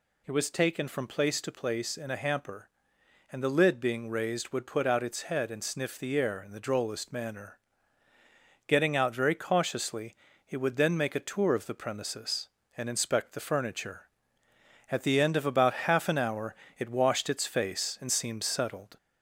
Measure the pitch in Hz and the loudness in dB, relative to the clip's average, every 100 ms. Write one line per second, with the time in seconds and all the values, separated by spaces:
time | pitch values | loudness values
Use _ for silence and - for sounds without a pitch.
0 | _ _ - 139 - - 170 165 143 - | _ _ -2 0 0 2 2 2 -4 -4
1 | 127 - 147 143 - - 127 117 120 - | -4 0 0 0 -6 -6 -2 -2 -4 -6
2 | 139 120 147 143 - 98 - _ _ _ | -6 -4 -2 -2 -4 -14 -16 _ _ _
3 | _ _ _ 135 135 143 185 127 120 117 | _ _ _ -4 0 6 6 6 -2 -2
4 | 113 113 113 117 - 131 123 147 131 120 | -4 -2 -2 -4 -4 -6 -2 0 2 2
5 | 123 - - 160 113 110 - 139 127 - | 0 -6 -4 -2 -2 -6 -8 -6 -6 -6
6 | 131 143 120 98 101 104 131 131 113 107 | -2 0 0 -2 -10 -8 0 0 0 -4
7 | - 123 113 104 101 - _ _ _ _ | -6 -6 -6 -8 -16 -20 _ _ _ _
8 | _ _ _ _ _ _ - 147 156 143 | _ _ _ _ _ _ 2 2 4 2
9 | 127 117 135 165 - 180 165 120 - 113 | 0 2 0 0 2 2 2 -4 -6 -8
10 | 113 _ _ _ _ 139 135 123 151 170 | -10 _ _ _ _ -2 -2 2 2 2
11 | 143 139 - - 196 117 - 113 120 104 | 0 -2 -4 0 2 2 0 -8 -8 -8
12 | 98 110 113 - - _ _ - 117 120 | -8 -8 -6 -6 -6 _ _ -8 -4 -2
13 | - 117 - - - 147 120 - 98 95 | 2 2 0 -10 0 0 0 -6 -8 -12
14 | _ _ _ _ _ _ _ - - 131 | _ _ _ _ _ _ _ -20 -4 0
15 | 143 135 151 156 139 127 127 - - 165 | 4 6 6 4 2 6 4 4 2 2
16 | - 151 117 107 110 - - - 117 120 | 4 0 0 -2 -6 -10 -20 -8 -4 4
17 | 131 123 - 139 - 127 95 90 - - | 4 4 0 -2 0 0 0 -2 -6 -6
18 | 131 - 117 110 - - 117 95 101 - | -2 -2 -2 -4 -4 -2 -2 -4 -16 -20
19 | _ _ | _ _